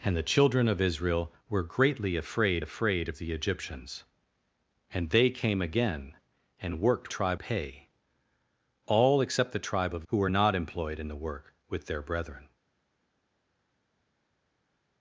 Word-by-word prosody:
And 95 -5 0
the 80 - -1
children 125 +7 +5
of 100 -4 +1
Israel 85 -1 0 0.2
were 100 -7 -1
greatly 105 - +1
afraid 85 +1 0
afraid 85 +1 -1
of 80 - -6
the 85 +1 -6
Egyptians, 65 -4 -5 0.9
and 85 -3 -3
they 125 +5 +6
came 115 -7 -1
again 80 -6 -2 0.4
and 80 - -6
worked 120 0 +2
tribe 90 -2 -2
pay, 75 - -6 1.0
all 130 +6 +5
except 125 0 +1
the - - -3
tribe 90 -3 -2
of 85 0 -8
Who 110 - 0
were 95 -2 +2
not 100 +2 +4
employed 80 -2 -4
in 75 -1 -7
the 75 - -9
work 75 -1 -9 0.2
with - - -6
their 75 - -5
brethren. 85 +1 -7
90 Hz, 140 wpm, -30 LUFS, 80-110 Hz, 1.0 s, they